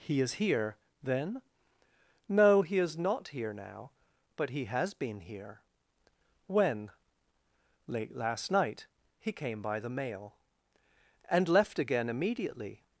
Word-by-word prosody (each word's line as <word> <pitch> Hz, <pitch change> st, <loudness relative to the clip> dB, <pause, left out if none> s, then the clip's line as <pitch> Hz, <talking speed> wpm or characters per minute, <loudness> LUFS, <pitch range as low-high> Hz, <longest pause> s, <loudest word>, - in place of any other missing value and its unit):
"He 150 Hz, -4 st, 0 dB
is 130 Hz, -2 st, +2 dB
here, 110 Hz, -, 0 dB, 0.3 s
then?" 145 Hz, -, -2 dB, 0.8 s
"No, 205 Hz, -1 st, +8 dB
he 190 Hz, +2 st, 0 dB
is 170 Hz, -3 st, 0 dB
not 190 Hz, +8 st, -1 dB
here 115 Hz, -6 st, -5 dB
now; 100 Hz, -2 st, -13 dB, 0.4 s
but -, -, -2 dB
he 135 Hz, 0 st, -4 dB
has 125 Hz, +12 st, -2 dB
been 110 Hz, -7 st, -6 dB
here." 100 Hz, 0 st, -14 dB, 0.9 s
"When?" 170 Hz, -, +2 dB, 1.0 s
"Late 110 Hz, -2 st, -6 dB
last 115 Hz, 0 st, -3 dB
night; 195 Hz, -, +1 dB, 0.3 s
he 220 Hz, -, -3 dB
came 120 Hz, -, -6 dB
by 105 Hz, +1 st, -3 dB
the 120 Hz, -, -8 dB
mail." 115 Hz, -6 st, -7 dB, 0.9 s
"And 180 Hz, +1 st, +4 dB
left 195 Hz, +5 st, +5 dB
again 120 Hz, -3 st, 0 dB
immediately?" 220 Hz, -, -4 dB
135 Hz, 130 wpm, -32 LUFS, -, 1.0 s, No